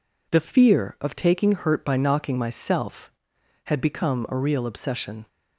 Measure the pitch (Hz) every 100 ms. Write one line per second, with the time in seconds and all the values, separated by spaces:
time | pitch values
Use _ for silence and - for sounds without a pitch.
0 | _ _ _ 165 - - 247 151 101 -
1 | 143 - 175 180 202 196 160 156 - 131
2 | 143 147 - 127 117 - - 170 113 -
3 | - _ _ _ _ _ - 143 147 -
4 | 160 127 - 127 139 143 120 113 - 123
5 | - 110 113 _ _